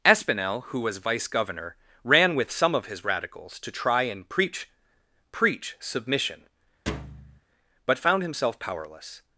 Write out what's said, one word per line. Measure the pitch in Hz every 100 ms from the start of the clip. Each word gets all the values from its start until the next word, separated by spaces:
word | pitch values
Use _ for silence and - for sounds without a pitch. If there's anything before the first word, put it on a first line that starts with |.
Espinel, | - 208 - 107 95 110
who | - 131
was | 113 98
Vice | 113 117 -
Governor, | 117 101 82 85 - _ -
ran | 117 151 180
with | 147 113
some | - 170
of | 143 -
his | 98
Radicals | 101 92 87 - 85 -
to | -
try | - 127 120
and | 127 98 92
preach | - 190 - - _ _ _ _ _ _
preach | - 226 135 - -
submission, | - 131 113 135 - 78 _ _ _ _ - - - - - - _ _ _ _ -
but | 131
found | 175 190
himself | 175 147 120 -
powerless. | - 87 78 78 - - _